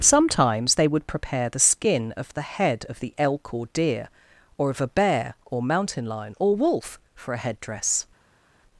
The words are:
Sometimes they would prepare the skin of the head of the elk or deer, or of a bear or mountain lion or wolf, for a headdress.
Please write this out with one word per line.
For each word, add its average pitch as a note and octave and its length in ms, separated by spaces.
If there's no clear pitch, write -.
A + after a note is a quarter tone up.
Sometimes B2+ 720
they D#3 120
would D3+ 180
prepare B2+ 420
the B2 120
skin B2 580
of - 160
the D3+ 80
head D3 460
of - 140
the B2+ 160
elk C#3+ 360
or A#2 200
deer, C#3 360
or C#3 120
of B2+ 100
a C3 80
bear F3+ 480
or B2 160
mountain D3+ 440
lion G#2+ 340
or G3+ 160
wolf, D4 420
for - 200
a A#2+ 40
headdress. - 680